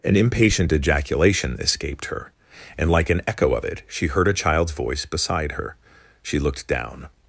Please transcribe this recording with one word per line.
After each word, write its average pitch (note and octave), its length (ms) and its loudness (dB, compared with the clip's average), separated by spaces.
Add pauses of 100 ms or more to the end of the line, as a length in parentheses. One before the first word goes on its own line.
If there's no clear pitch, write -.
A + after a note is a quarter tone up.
An F#2 120 4
impatient G2+ 580 4
ejaculation C#2+ 880 2
escaped - 460 -6
her, - 260 -10 (460)
and D#2+ 120 2
like E2+ 200 4
an F2 180 2
echo C#2 260 2
of - 120 -4
it - 220 -6
she - 200 -4
heard F#2 220 2
a F#2+ 40 2
child's E2 380 0
voice C2 340 -6
beside - 480 -4
her. - 220 -10 (480)
She D2+ 160 -2
looked C#2+ 280 -4
down. B1 420 -6 (180)